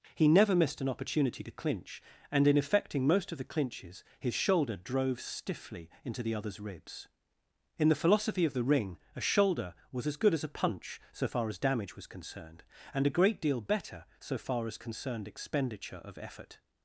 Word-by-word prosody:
He 155 - +5
never 195 +5 +7
missed 160 -5 +2
an 135 - 0
opportunity 130 0 -1
to - - -11
clinch, - - -5 0.3
and 140 0 +5
in 145 0 +7
effecting 145 -2 +2
most 180 +6 +3
of 165 - -6
the 130 - -5
clinches 120 - -5 0.2
his 125 -3 -2
shoulder 160 - +2
drove 130 +7 -2
stiffly 85 -1 -8
into 120 -1 -5
the 115 0 -1
other's 105 -1 -5
ribs. 100 -6 -10 0.7
In 155 - +5
the 155 -1 +3
philosophy 205 +1 +3
of 155 -4 +2
the 125 -2 0
ring 120 -9 +1 0.2
a - - -7
shoulder 185 - +2 0.2
was 125 +2 -4
as 150 0 -2
good 210 0 +5
as 160 - -1
a 150 - -6
punch - - -3
so - - -2
far 115 -2 -2
as 105 - -6
damage 120 -9 -1
was - - -12
concerned, 80 +1 -13 0.3
and 135 0 +2
a 145 - +1
great 195 +4 +4
deal 140 -5 +1
better 115 - -3
so - - -5
far 120 -3 -3
as 110 - -7
concerned 115 -2 -6
expenditure 125 0 -4
of - - -14
effort. - - -13
135 Hz, 190 wpm, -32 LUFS, 115-155 Hz, 0.7 s, never